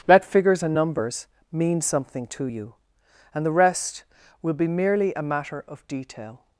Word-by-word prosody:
Let 185 +1 +10
figures 190 -1 +4
and 160 -1 0
numbers 155 -7 -1 0.2
"mean 165 +1 0
something" 135 -5 -2
to 135 +3 -7
you, 115 -2 -9 0.6
and 150 +1 -3
the 160 - +1
rest 185 +1 +3 0.4
will 165 -1 -1
be 165 +2 0
merely 195 +3 +1
a 155 - -5
matter 145 -1 -5
of 150 -2 -17
detail. 125 -4 -11
155 Hz, 165 wpm, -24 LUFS, 135-175 Hz, 0.6 s, Let